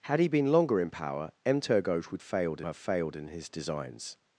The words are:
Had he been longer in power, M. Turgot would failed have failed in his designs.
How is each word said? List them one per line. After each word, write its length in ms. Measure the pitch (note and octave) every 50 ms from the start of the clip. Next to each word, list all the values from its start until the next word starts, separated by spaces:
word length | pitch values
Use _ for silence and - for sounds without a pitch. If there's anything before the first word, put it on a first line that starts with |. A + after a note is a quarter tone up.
| -
Had 140 | - C#3+ D#3
he 80 | F3
been 240 | E3 D3+ D3 C#3 C#3
longer 300 | D3+ E3+ E3+ C#3+ A2+ F#2+
in 80 | F2 E2
power, 440 | - - D#2 D2 C#2 D2 D2+ E2 _ _ _
M. 160 | B2 C3+ C#3+
Turgot 500 | - - A#2+ G2+ F2+ G2 F2 E2+ E2 -
would 120 | G2 F2+
failed 400 | - - - F#2+ F2 E2 D#2 D2 F2+
have 140 | E2+ D2+
failed 400 | - - - F#2+ F2 E2 D#2 D2
in 120 | D#2 D2 D2+
his 200 | D#2 E2+ D2 -
designs. 680 | - E2 D2 E2 D#2 D2 C2+ B1+ A1+ A1+ - - - _ _ _ _